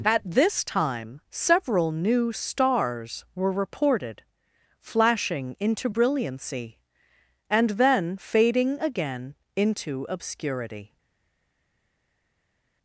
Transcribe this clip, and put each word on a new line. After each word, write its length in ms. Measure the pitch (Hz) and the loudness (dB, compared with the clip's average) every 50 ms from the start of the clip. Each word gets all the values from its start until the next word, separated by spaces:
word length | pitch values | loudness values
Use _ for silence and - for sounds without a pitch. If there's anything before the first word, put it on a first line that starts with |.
| - | 2
At 200 | 214 226 226 - | 2 2 2 -2
this 380 | 185 165 226 311 403 - - - | 2 4 4 4 4 2 -2 -6
time 580 | - - 196 165 139 123 117 113 110 123 147 _ _ | -2 0 0 0 0 -2 -4 -8 -10 -14 -16 _ _
several 600 | - - - - 339 381 _ - 220 180 165 160 | -10 -6 2 4 2 2 _ 2 2 2 2 2
new 420 | 156 160 170 208 247 247 233 233 220 | 0 0 0 2 2 2 2 -2 -4
"stars" 880 | - - - - - 262 262 262 220 139 120 120 117 113 113 - - - _ _ | -6 -10 -8 0 0 2 2 2 2 0 0 -2 -6 -8 -12 -14 -16 -18 _ _
were 160 | 180 185 190 | -2 -2 0
reported, 720 | 185 196 196 _ - - 294 285 262 185 139 113 110 - _ _ _ _ _ _ _ _ _ _ _ _ | 0 0 -4 _ -2 0 2 2 2 0 -2 -8 -10 -12 _ _ _ _ _ _ _ _ _ _ _ _
flashing 760 | _ - - 226 220 233 233 214 - - 180 139 131 127 - _ | _ -2 2 4 4 4 4 2 -2 -4 -4 -4 -4 -6 -6 _
into 300 | 196 220 220 - - 240 | 0 0 0 0 -2 -4
brilliancy 920 | 208 226 233 254 285 285 214 139 131 135 - - 143 127 117 113 - _ _ _ _ _ _ _ _ _ _ _ _ _ _ _ | 2 2 2 2 2 0 -2 -4 -6 -8 -10 -8 -8 -8 -8 -10 -14 _ _ _ _ _ _ _ _ _ _ _ _ _ _ _
and 200 | 208 220 240 220 | 2 2 2 2
then 460 | 202 196 247 269 269 208 170 170 190 | 4 4 4 4 4 2 0 -2 -6
fading 640 | 190 - - - 220 226 233 220 254 254 262 277 - | -8 -10 0 2 4 4 4 4 2 0 0 -2 -2
again 580 | 302 320 240 202 156 139 127 123 123 131 147 _ _ _ _ | -4 -4 -2 -2 -4 -4 -4 -6 -8 -10 -14 _ _ _ _
into 480 | 190 208 220 214 - - 156 139 131 139 - | 0 0 2 0 -2 -4 -6 -6 -6 -4 -6
obscurity. 840 | 190 190 - - - - - 147 135 127 120 107 110 104 101 - _ _ _ _ _ _ _ _ _ _ _ _ _ _ _ _ _ _ _ _ _ _ _ _ _ _ _ _ _ _ _ _ _ _ _ _ _ _ | -6 -8 -8 -14 -10 -6 -4 -4 -4 -4 -6 -8 -10 -14 -14 -16 _ _ _ _ _ _ _ _ _ _ _ _ _ _ _ _ _ _ _ _ _ _ _ _ _ _ _ _ _ _ _ _ _ _ _ _ _ _